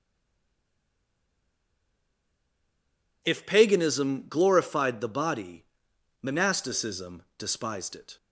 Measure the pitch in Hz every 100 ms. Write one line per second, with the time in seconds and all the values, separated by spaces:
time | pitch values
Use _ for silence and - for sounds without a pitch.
0 | _ _ _ _ _ _ _ _ _ _
1 | _ _ _ _ _ _ _ _ _ _
2 | _ _ _ _ _ _ _ _ _ _
3 | _ _ - 156 - 202 220 190 160 135
4 | 139 135 - 147 190 185 - 151 135 117
5 | 117 101 165 131 90 85 _ _ _ _
6 | _ _ 135 147 196 185 131 - 113 95
7 | 90 87 _ - 104 - 113 101 - 87
8 | - - _